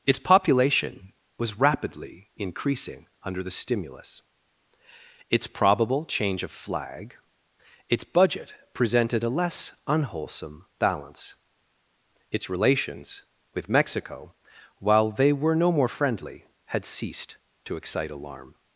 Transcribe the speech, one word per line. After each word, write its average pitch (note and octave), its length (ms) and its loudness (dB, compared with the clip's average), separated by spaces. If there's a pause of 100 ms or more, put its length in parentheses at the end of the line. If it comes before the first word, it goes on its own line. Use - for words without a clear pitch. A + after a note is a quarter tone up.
Its C3+ 140 2
population C#3 920 2 (240)
was G#2+ 220 -4
rapidly G#2+ 760 0
increasing F#2 720 -4 (160)
under F#2 200 -4
the F2+ 80 -6
stimulus D2+ 720 -6 (1080)
its A#2 160 0
probable A2+ 560 4
change G2 400 -2
of F#2 80 -8
flag; D#2+ 640 -8 (720)
its - 160 -2
budget - 500 2 (200)
presented A#2 500 2
a A#2 60 0
less E3+ 420 -4 (160)
unwholesome E2+ 800 -2 (120)
balance; D2+ 580 -2 (960)
its - 180 -4
relations F#2+ 760 -2 (300)
with E2 160 -6
Mexico, F2 680 -2 (440)
while G#2+ 300 4
they C3 220 4
were D3 240 0
no E3+ 160 4
more D3 160 4
friendly, G2 580 -4 (200)
had G#2 180 -4
ceased - 540 -6 (260)
to E2+ 140 -6
excite D#2 340 -6
alarm. C#2+ 440 -12 (200)